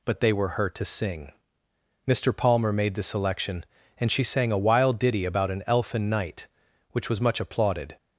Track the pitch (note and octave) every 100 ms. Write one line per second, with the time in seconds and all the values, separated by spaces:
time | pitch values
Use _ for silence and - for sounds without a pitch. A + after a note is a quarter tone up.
0 | - A2+ A#2 G2+ G2 - G2 - - -
1 | G#2 E2 C#2+ _ _ _ _ _ _ _
2 | - B2 - - B2+ A#2+ A2 G#2 G#2 G2+
3 | G2 G#2 G2 F#2+ - F2+ - _ _ _
4 | A#2 - B2 C#3 A#2+ G2+ G#2 A#2+ C3 A#2
5 | B2+ G#2+ F2+ F#2 F#2+ F#2+ F#2+ B2 A2+ A2+
6 | G#2 A2 F2+ - - _ _ _ _ A#2+
7 | - G#2+ A#2+ - - - G#2 E2 D2 -
8 | _